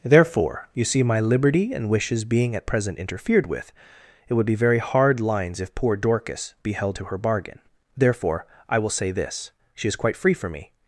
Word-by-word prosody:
Therefore, 165 +2 +5
you 120 - -1
see, 130 +4 +3
my 115 -3 +2
liberty 140 - +3
and 110 - -4
wishes 110 +1 0
being 115 0 +1
at 100 - -6
present 100 -6 -2
interfered 190 - +1
with, - - -7 0.6
it - - -2
would 115 -2 +3
be 110 0 +1
very 120 +1 +4
hard 130 +2 +3
lines 100 -5 -2
if 95 0 -8
poor 120 -5 +1
Dorcas 115 +2 -2
be 105 - -2
held 100 -2 -3
to 95 - -9
her 95 - -6
bargain. 105 -3 -3 0.4
Therefore, 125 -11 +1 0.2
I 115 - +3
will 110 0 -1
say 95 0 -1
this - - -5 0.2
she - - -4
is - - 0
quite - - -1
free 185 0 +4
for 105 - -6
me. 75 -4 -13
115 Hz, 205 wpm, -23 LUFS, 100-125 Hz, 0.6 s, Therefore